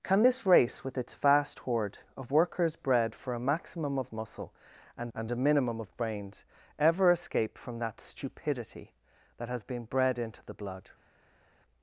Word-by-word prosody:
Can 195 +3 +4
this 255 -1 +5
race 175 -10 +6
with 130 0 -7
its 125 - -3
vast 145 0 +4
horde 115 -5 -2 0.2
of 135 0 -10
workers 165 +1 +2
bred 120 -4 +2
for 125 - -6
a 120 - -4
maximum 145 +1 -1
of 130 -3 -4
muscle 110 -1 -6 0.4
and 120 -1 -7
and 110 +1 -5
a - - 0
minimum 130 -3 +2
of 105 -5 -9
brains 105 -4 -5 0.3
ever 170 +4 +6
escape 175 -10 +1
from 120 -2 -9
that 115 -2 -4
stupidity - - -4 0.4
that 120 0 -7
has 125 -3 -4
been 120 -1 -6
bred 130 +1 +1
into 115 -2 -5
the - - -11
blood?" 95 -2 -9
125 Hz, 165 wpm, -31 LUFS, 115-145 Hz, 0.4 s, race